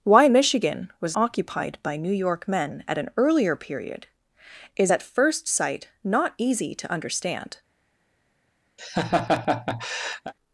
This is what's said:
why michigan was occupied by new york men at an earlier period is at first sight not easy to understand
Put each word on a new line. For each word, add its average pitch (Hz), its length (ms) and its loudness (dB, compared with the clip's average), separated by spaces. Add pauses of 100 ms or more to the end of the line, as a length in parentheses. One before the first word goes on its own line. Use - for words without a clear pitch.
why 233 240 10
michigan 240 720 2
was 165 160 -6
occupied 202 720 -2
by 147 120 -4
new 165 160 -4
york 180 360 -2
men 151 400 -2
at 156 100 -2
an 147 180 -6
earlier 247 400 2
period - 520 -10 (680)
is 190 160 4
at - 140 4
first - 460 0
sight - 400 -4 (160)
not 233 340 0
easy 233 360 -2
to - 160 -10
understand - 680 -6 (3000)